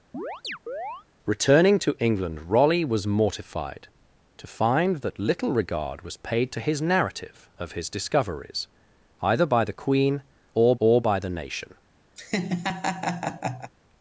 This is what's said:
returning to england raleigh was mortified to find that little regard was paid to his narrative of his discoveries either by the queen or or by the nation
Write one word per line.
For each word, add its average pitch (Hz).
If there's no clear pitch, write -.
returning 165
to -
england 87
raleigh 151
was 110
mortified 101
to -
find 147
that -
little 175
regard 80
was -
paid 120
to -
his 143
narrative 165
of 87
his -
discoveries 92
either 117
by 120
the 101
queen 135
or 117
or 117
by 104
the 92
nation 80